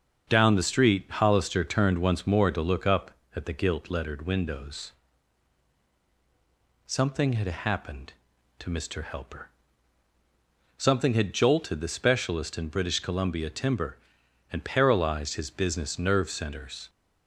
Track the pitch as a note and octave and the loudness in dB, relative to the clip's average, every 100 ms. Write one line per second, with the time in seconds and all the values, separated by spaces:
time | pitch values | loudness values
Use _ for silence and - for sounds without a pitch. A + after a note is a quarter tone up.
0 | _ _ _ A2+ A2 G2+ F2 - B2 G2 | _ _ _ 4 6 4 2 4 4 4
1 | - - G#2+ G2+ F2+ F#2+ E2+ - G2+ F2 | -2 2 4 4 2 -2 -2 2 2 4
2 | F#2 F2 - G#2 F#2+ E2 E2 F2+ G2 F#2 | 2 2 2 4 2 0 -2 0 2 0
3 | - _ _ - D#2 D#2+ F#2+ D#2 - E2+ | 0 _ _ -10 -8 -2 0 -2 -4 -4
4 | D#2 D2 D#2+ F#2 D#2+ C#2 C#2+ D2 - _ | -4 -6 -2 -2 -2 -6 -10 -14 -16 _
5 | _ _ _ _ _ _ _ _ _ _ | _ _ _ _ _ _ _ _ _ _
6 | _ _ _ _ _ _ _ _ - - | _ _ _ _ _ _ _ _ -8 -2
7 | C#3 C#3 C#3 A#2 F#2+ E2+ A2 G2 - C#2+ | 0 0 0 0 -2 -2 -2 -2 -4 -14
8 | C2 _ _ _ _ _ - E2 - - | -14 _ _ _ _ _ -6 -6 -6 -10
9 | D#2 C#2 C2 - - _ _ _ _ _ | -10 -10 -12 -16 -18 _ _ _ _ _
10 | _ _ _ _ _ _ _ _ - C3 | _ _ _ _ _ _ _ _ 0 2
11 | C#3+ A2+ G2 - A#2+ D#3 - D#2 E2 - | 2 2 0 2 4 4 0 -6 -6 0
12 | A#2+ B2+ - E2+ D2+ - E2 G2 F2 - | 2 2 -2 -4 -4 -6 -4 -4 -2 -2
13 | - F2+ F#2 E2 D#2 - C3 C3 D2+ - | -4 -2 -2 -2 -6 -4 -4 -2 -4 -8
14 | _ _ _ _ _ - - C3 C3+ G#2 | _ _ _ _ _ -8 -2 2 4 4
15 | D#2+ D#2 D2+ - D#2 - F#2 E2+ D2 - | 2 -2 -4 -6 -8 -2 -2 -2 -6 -2
16 | F2+ G2 F2+ - D#2 D2 C2+ - - _ | 2 2 0 -6 -8 -8 -12 -16 -18 _
17 | _ _ | _ _